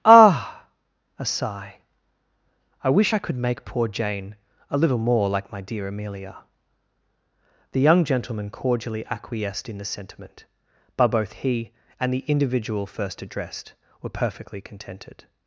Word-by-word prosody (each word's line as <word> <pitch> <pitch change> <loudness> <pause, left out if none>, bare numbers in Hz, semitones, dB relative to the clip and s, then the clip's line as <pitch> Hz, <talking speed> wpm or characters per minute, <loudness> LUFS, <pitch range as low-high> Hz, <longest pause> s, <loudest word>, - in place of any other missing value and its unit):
Ah! 220 -4 +10 0.5
(a - - -5
sigh) - - -3 1.1
I - - +2
wish 205 +9 +5
I 215 - +2
could 190 - -5
make 125 -1 -3
poor 120 -2 -1
Jane 105 -1 -4 0.3
a 140 - 0
little 140 -6 +3
more 115 -3 +2
like 100 0 -3
my 100 - -8
dear 100 0 -6
Amelia!" 100 -1 -9 1.3
The 130 - 0
young 165 +5 +7
gentleman 115 -7 -3
cordially 115 -3 -2
acquiesced 105 0 -5
in 105 -3 -8
the 100 - -9
sentiment; 100 -1 -10 0.5
but - - +5
both 110 -1 -1
he, 115 -5 -3 0.3
and 125 0 0
the 130 - -2
individual 125 -8 0
first 100 -1 -7
addressed, - - -9 0.3
were - - -6
perfectly 100 - -5
contented. 100 -2 -15
115 Hz, 140 wpm, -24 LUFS, 100-130 Hz, 1.3 s, Ah